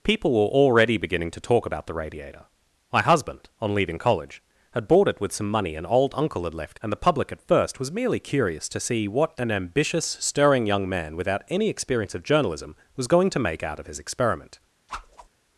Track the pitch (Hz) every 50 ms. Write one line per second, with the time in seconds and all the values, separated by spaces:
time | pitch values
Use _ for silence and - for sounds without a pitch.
0 | _ - 214 214 - 165 127 107 104 101 123 139 143 135 117 113 113 113 113 95
1 | - 80 90 82 85 82 - - - - 120 113 - 87 80 78 - - 82 80
2 | 80 76 76 76 71 71 - - - _ _ _ _ _ _ _ _ _ - 113
3 | 104 139 170 156 - - - - - - _ _ 113 104 101 101 95 82 82 82
4 | - 127 110 82 71 67 - - _ _ _ _ _ _ _ 123 110 - 156 190
5 | 202 - - - 101 92 - - 104 101 107 110 98 82 78 78 87 85 113 127
6 | 139 131 - 131 151 156 - 95 85 82 78 80 76 - - - - 104 104 -
7 | - 180 160 135 101 - - - _ - 180 135 92 - - - 131 135 170 226
8 | 254 226 151 104 - - - 139 117 92 80 - - - - 104 - - 123 113
9 | 107 101 101 131 160 - _ - 123 117 107 98 92 87 87 139 151 - - 165
10 | - - - - - - - 147 143 143 139 127 113 101 101 101 98 92 95 90
11 | 80 78 78 82 90 95 95 101 - - 160 196 220 196 - - - - 131 117
12 | 101 - - 95 85 - 147 156 135 95 80 73 - 73 76 _ _ _ _ -
13 | 127 117 170 175 185 196 - 151 117 87 82 - - 80 76 - 78 - 76 71
14 | - - - - 127 113 92 73 67 - - _ _ _ _ _ _ _ - -
15 | - _ _ - - _ _ _ _ _ _